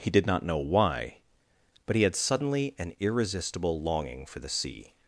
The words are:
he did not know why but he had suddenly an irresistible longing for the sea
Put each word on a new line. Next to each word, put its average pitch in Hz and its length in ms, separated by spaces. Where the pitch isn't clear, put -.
he - 80
did 98 160
not 92 180
know 82 140
why 73 600
but 107 120
he 110 60
had 95 120
suddenly 139 640
an 87 220
irresistible 95 800
longing 73 460
for - 120
the 65 80
sea - 460